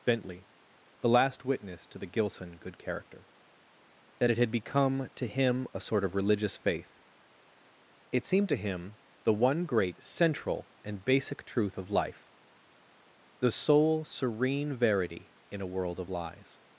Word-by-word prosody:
Bentley, 95 -6 -1 0.5
the 120 - +3
last 125 +1 +4
witness 100 -10 -3
to - - -14
the 100 - -8
Gilson 90 -3 -3
good - - -13
character) - - -9 0.9
that 120 -1 +5
it 115 - +2
had 120 -2 +4
become 135 +3 +1
to 125 - -3
him 130 +2 +1
a 95 - -4
sort 100 +1 0
of 95 -1 -1
religious 105 +1 +2
faith. - - -3 1.1
It 125 -1 +1
seemed 195 +2 +3
to - - +4
him 95 +1 -5 0.3
the 110 - +5
one 130 +10 +3
great 110 - 0
central 165 -3 0
and 100 -2 -8
basic 130 +2 +2
truth 100 -6 -2
of 95 +1 -7
life - - -2 1.1
the 125 -2 +4
sole 155 +3 +4
serene 135 +2 -1
verity 105 -7 +1 0.2
in 100 -1 -6
a - - -4
world 90 -1 -4
of 95 - -6
lies. 85 -3 -8
115 Hz, 150 wpm, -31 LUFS, 95-130 Hz, 1.1 s, that